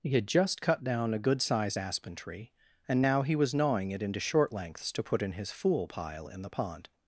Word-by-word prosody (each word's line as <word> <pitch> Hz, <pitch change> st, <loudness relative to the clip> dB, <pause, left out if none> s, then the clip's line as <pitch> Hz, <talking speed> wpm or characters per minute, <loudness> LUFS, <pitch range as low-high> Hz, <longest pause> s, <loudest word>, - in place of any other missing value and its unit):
He 155 Hz, -, -4 dB
had 120 Hz, -7 st, +3 dB
just 185 Hz, -, +3 dB
cut 165 Hz, -4 st, +2 dB
down 115 Hz, -3 st, 0 dB
a 110 Hz, -, -1 dB
good 135 Hz, +4 st, +2 dB
sized 110 Hz, -6 st, +1 dB
aspen 95 Hz, -2 st, -4 dB
tree 95 Hz, +8 st, -12 dB, 0.4 s
and 130 Hz, 0 st, +3 dB
now 135 Hz, +1 st, +4 dB
he 155 Hz, +3 st, +1 dB
was 145 Hz, -4 st, +3 dB
gnawing 135 Hz, -10 st, +1 dB
it 100 Hz, +2 st, -5 dB
into 100 Hz, 0 st, -3 dB
short 150 Hz, -7 st, +3 dB
lengths 90 Hz, -7 st, -6 dB
to -, -, -3 dB
put -, -, -1 dB
in 95 Hz, -2 st, -3 dB
his 105 Hz, +2 st, -7 dB
fool 190 Hz, -2 st, 0 dB
pile 80 Hz, -3 st, -9 dB
in 95 Hz, +3 st, -12 dB
the 100 Hz, -, -9 dB
pond. -, -, -6 dB
110 Hz, 240 wpm, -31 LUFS, 95-140 Hz, 0.4 s, now